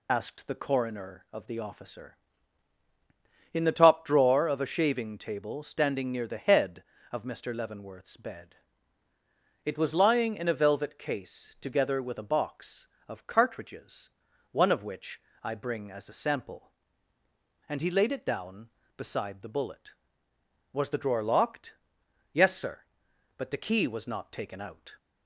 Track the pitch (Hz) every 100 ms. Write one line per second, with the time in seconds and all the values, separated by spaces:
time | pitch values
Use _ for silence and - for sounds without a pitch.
0 | - 123 - - - 127 - 135 113 107
1 | 95 87 _ 113 104 113 107 - - -
2 | 78 _ _ _ _ _ _ _ _ _
3 | _ _ _ _ _ 165 165 160 165 156
4 | - 147 127 135 165 139 131 - 156 131
5 | 110 104 - 104 107 139 147 - 147 135
6 | 131 123 117 110 - 190 95 87 _ _
7 | - 120 117 113 127 117 110 107 98 92
8 | - - 120 87 85 - _ _ _ _
9 | _ _ _ _ _ _ - 147 151 156
10 | 202 240 226 202 175 139 147 143 147 -
11 | - 110 92 - - - 135 135 135 135
12 | 123 117 104 151 - - - - - _
13 | - 113 - 220 240 - - 82 - -
14 | - _ _ _ _ 127 190 143 104 92
15 | - - _ _ 113 110 123 113 104 98
16 | - 107 151 143 - 92 _ _ _ _
17 | _ _ _ _ _ _ - 147 170 180
18 | 220 - - 107 90 95 113 _ _ -
19 | 110 - 101 98 110 131 113 - - _
20 | _ _ _ _ _ _ _ 135 139 139
21 | 139 117 107 135 240 - - _ _ _
22 | _ _ _ 143 185 - 120 71 _ _
23 | _ _ _ _ 131 139 - 220 143 110
24 | 120 107 - - 101 95 101 - - -
25 | _ _